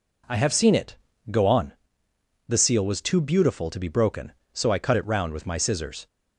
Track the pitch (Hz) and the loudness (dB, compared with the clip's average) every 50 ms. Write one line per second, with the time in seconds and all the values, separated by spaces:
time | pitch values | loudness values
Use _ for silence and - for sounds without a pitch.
0 | _ _ _ _ _ - 127 104 135 147 - - 226 226 175 104 - - - _ | _ _ _ _ _ -6 -2 0 0 0 2 4 4 4 4 4 0 -4 -20 _
1 | _ _ _ _ _ 113 101 113 98 98 120 120 80 69 - _ _ _ _ _ | _ _ _ _ _ -2 0 2 4 4 4 2 2 -2 -12 _ _ _ _ _
2 | _ _ _ _ _ _ _ _ _ - 120 104 - - 123 107 95 98 101 - | _ _ _ _ _ _ _ _ _ -4 0 0 2 2 2 2 2 0 -4 -4
3 | _ - - 180 151 131 165 190 180 135 - - 87 82 - 95 90 85 80 117 | _ 0 0 0 0 2 2 2 2 2 0 -2 -6 -6 -6 -6 -8 -2 0 0
4 | 113 101 - - 69 71 _ _ _ _ _ - - 120 101 90 - - 123 104 | 0 0 0 -6 -14 -14 _ _ _ _ _ -4 -2 0 0 0 0 0 0 0
5 | 78 104 110 101 90 80 78 76 - 92 85 85 - - 107 85 78 69 67 - | 0 -2 -2 -2 -2 -4 -6 -8 -6 -6 -4 -4 -2 -4 -4 -4 -6 -10 -12 -14
6 | - _ _ _ _ _ _ | -18 _ _ _ _ _ _